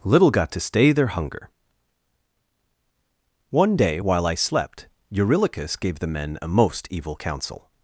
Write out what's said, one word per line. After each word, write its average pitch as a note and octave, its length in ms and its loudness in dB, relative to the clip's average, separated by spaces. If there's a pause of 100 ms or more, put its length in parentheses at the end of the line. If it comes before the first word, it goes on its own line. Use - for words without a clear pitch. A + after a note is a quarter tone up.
Little D3 280 6
got F#2 200 0
to - 80 -8
stay B2 320 2
their C#3 160 0
hunger.' - 420 -8 (2000)
'One F#3+ 260 2
day F2 240 2
while F2+ 280 0
I E2 80 0
slept, - 540 -6 (220)
Eurylochus G2+ 680 0
gave F2+ 240 -4
the F2+ 60 -4
men D2+ 360 -6
a D#2+ 60 -8
most F#2+ 420 2
evil D2+ 260 -8
counsel. - 540 -10 (140)